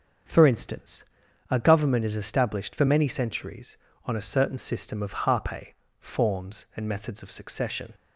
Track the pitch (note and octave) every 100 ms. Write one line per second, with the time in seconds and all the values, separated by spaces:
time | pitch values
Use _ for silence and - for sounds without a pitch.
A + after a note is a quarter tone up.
0 | _ _ _ - D3+ A#2 - - - -
1 | - _ _ _ _ B2+ E3 D#3+ D3 B2
2 | A2 G#2+ G#2 C#3 A#2+ G#2 - - C#3 D3
3 | D3 - A#2 - - - A#2+ - _ _
4 | - A2 - - C3+ C3+ - A#2 - G#2
5 | G#2 - - A#2+ - - - _ _ _
6 | - - A2+ F#2+ F#2 - - - G#2+ G#2
7 | - G#2 - - - - A#2 - E2+ -
8 | _